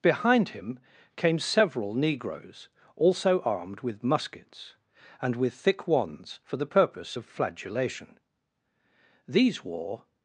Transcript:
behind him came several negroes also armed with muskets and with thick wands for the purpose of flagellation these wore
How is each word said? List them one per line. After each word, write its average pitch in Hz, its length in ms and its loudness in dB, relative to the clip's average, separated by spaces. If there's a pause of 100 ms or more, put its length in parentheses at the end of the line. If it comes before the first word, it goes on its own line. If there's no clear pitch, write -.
behind 226 480 4
him 110 300 -10 (360)
came 165 240 2
several 127 540 0
negroes 113 760 -4 (260)
also 185 460 2
armed 98 400 -4
with 110 220 -6
muskets - 720 -4 (480)
and 127 140 -2
with 123 180 -2
thick - 340 0
wands 101 560 -2
for - 120 -8
the 139 100 -4
purpose 147 540 0
of 120 100 -10
flagellation 110 920 -6 (1080)
these 208 380 2
wore 87 420 -8 (180)